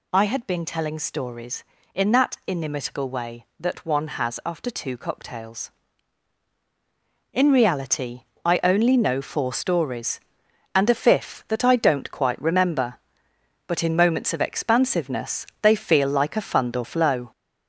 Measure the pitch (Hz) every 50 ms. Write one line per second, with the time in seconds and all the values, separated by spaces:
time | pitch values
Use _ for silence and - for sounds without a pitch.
0 | _ _ - 190 208 202 226 269 - - 180 170 165 - - 165 160 151 156 156
1 | - - - 156 131 123 120 117 117 120 - - - _ _ _ _ _ _ 185
2 | 190 208 226 254 254 - - _ _ - 190 170 160 151 147 143 - - _ 143
3 | 139 127 127 127 120 120 117 117 _ _ _ _ 156 180 - - _ 165 151 147
4 | 156 147 - - 123 120 - - _ 170 170 - - 247 - - - 135 127 -
5 | - 170 - _ - - 127 117 113 113 113 - - - _ _ _ _ _ _
6 | _ _ _ _ _ _ _ _ _ _ _ _ _ _ _ _ _ _ _ _
7 | _ _ _ _ _ _ _ 214 277 294 269 254 233 190 156 135 135 - - -
8 | 131 120 123 123 _ _ _ _ _ 170 180 - - 180 190 208 226 247 262 254
9 | 208 135 127 135 135 - - 156 131 127 127 - - - 180 175 160 135 123 120
10 | 113 - - - _ _ _ _ _ _ _ _ _ _ _ 190 202 226 233 -
11 | - 254 185 123 - - - - _ _ 220 220 - 247 254 233 - 185 147 143
12 | - - - - 139 127 120 - 139 160 175 185 185 180 160 135 123 120 123 _
13 | _ _ _ _ _ _ _ _ _ _ _ _ _ - 175 - 170 165 160 170
14 | 175 175 160 160 - - - 139 139 - - - - - 226 247 262 - - -
15 | 135 - 127 113 110 - - - - - _ _ - 214 220 208 - - 165 143
16 | 139 139 143 156 175 151 - 220 - - - 147 123 123 117 127 117 - - 165
17 | 165 151 131 123 123 113 _ _ _ _ _ _ _